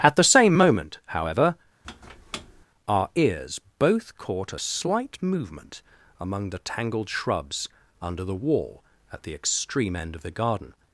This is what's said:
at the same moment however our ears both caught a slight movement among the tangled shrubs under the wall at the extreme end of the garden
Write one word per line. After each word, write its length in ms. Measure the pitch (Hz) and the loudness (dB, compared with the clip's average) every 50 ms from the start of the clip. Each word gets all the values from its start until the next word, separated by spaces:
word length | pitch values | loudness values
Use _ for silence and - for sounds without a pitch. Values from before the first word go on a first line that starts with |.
| - | 6
at 120 | 151 - | 6 6
the 80 | - 175 | 6 4
same 340 | - - 247 233 208 165 | 8 8 8 8 8 8
moment 440 | 180 185 180 120 92 71 73 - - _ | 8 6 6 6 2 -2 -8 -16 -20 _
however 500 | - - 80 82 80 - - 147 175 170 _ _ _ _ _ _ - - _ - - - - - - - - - - _ - - _ _ _ _ - | -8 -4 -4 -2 0 2 2 2 2 0 _ _ _ _ _ _ -20 -20 _ -20 -20 -20 -20 -16 -14 -14 -14 -14 -18 _ -20 -20 _ _ _ _ 0
our 200 | 104 95 95 - _ | 2 2 0 0 _
ears 460 | 170 160 117 87 73 65 69 - - _ _ _ _ | 2 2 2 2 -2 -8 -10 -12 -14 _ _ _ _
both 380 | 135 165 220 226 - - - | 2 2 2 2 -2 -8 -20
caught 360 | - - - 98 92 95 - | -12 -8 -6 -4 -4 -6 -8
a 80 | - - | -8 -10
slight 640 | - - - - - 175 196 233 254 277 - - | -8 -6 -6 -4 -2 -2 -2 -2 -2 -6 -10 -6
movement 600 | 190 185 190 175 123 82 78 71 - - - - _ _ _ _ _ _ _ _ | -4 -2 -2 -2 -4 -8 -10 -16 -16 -18 -20 -20 _ _ _ _ _ _ _ _
among 320 | 87 92 98 101 101 95 | -6 -4 -4 -4 -4 -6
the 80 | 90 87 | -8 -8
tangled 520 | _ - - - 117 117 110 110 107 - | _ -8 -6 -4 -4 -2 -2 -4 -4 -4
shrubs 580 | - - - 127 104 82 71 71 - - - - _ _ _ _ _ _ | -6 -6 -2 -2 -2 -2 -2 -6 -8 -8 -8 -10 _ _ _ _ _ _
under 240 | 92 87 87 85 92 | -8 -6 -6 -4 -4
the 120 | 92 98 | -4 -4
wall 460 | 92 120 151 151 107 71 57 - - _ _ _ _ _ _ | -4 0 0 0 0 0 -4 -12 -18 _ _ _ _ _ _
at 140 | - - - | -18 -14 -12
the 100 | - 76 | -12 -12
extreme 600 | 73 - - - - - - - 143 117 95 90 | -6 -4 -4 -4 -4 -6 -4 -2 -2 -2 -2 -2
end 180 | 87 82 82 80 | -6 -6 -8 -10
of 80 | 82 | -10
the 80 | - 90 | -12 -10
garden 440 | 82 - 113 117 110 98 - 65 - _ _ _ | -6 -2 -2 -2 -2 -4 -6 -14 -20 _ _ _